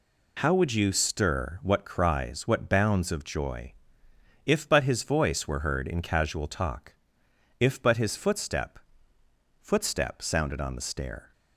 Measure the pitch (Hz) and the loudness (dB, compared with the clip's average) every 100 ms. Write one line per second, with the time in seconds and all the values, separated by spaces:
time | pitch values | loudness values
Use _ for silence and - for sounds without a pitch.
0 | _ _ _ - 147 185 165 113 101 95 | _ _ _ -2 2 4 4 4 2 2
1 | - - 95 67 65 87 90 98 - - | -2 2 2 2 -4 -6 0 0 0 0
2 | 87 73 60 69 - 113 87 98 107 98 | 2 2 -4 -8 -2 -2 2 2 4 2
3 | 85 80 - 78 69 60 60 - _ _ | 0 -6 -6 -4 -4 -6 -12 -18 _ _
4 | - - _ _ - 156 - 147 135 120 | -20 -20 _ _ 0 0 4 4 4 -2
5 | - 147 120 69 - 71 76 67 67 85 | 0 2 2 0 -4 -2 0 -2 -2 -4
6 | - 82 78 80 73 - 87 57 - _ | -2 0 0 -4 -8 -4 -4 -4 -16 _
7 | _ _ _ _ _ _ 127 - 123 113 | _ _ _ _ _ _ 0 4 2 4
8 | 107 - 196 208 - 73 55 - _ - | 0 0 -2 -2 -2 -4 -4 -12 _ -20
9 | _ _ _ _ _ _ - - - - | _ _ _ _ _ _ -2 0 0 -2
10 | 64 - - 82 76 67 69 62 - - | -4 -6 -2 0 0 -4 -6 -6 -8 -8
11 | 65 57 - _ _ | -8 -10 -16 _ _